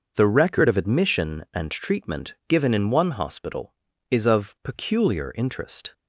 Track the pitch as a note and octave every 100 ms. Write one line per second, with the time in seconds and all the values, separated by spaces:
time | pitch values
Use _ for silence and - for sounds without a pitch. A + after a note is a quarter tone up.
0 | _ - G#2 A#2 F3 - B2 G2 F#2 C#3
1 | F#3+ - D#2 D#2 - F2+ D#2 - - -
2 | - D2+ C2 - _ D#3+ C#3 G#2+ G2+ C3+
3 | F3+ A2+ D2 - - - - _ _ _
4 | _ B2 A2+ A2 G2+ - - - - A3
5 | G3+ E2+ C2+ - B2+ - - - - _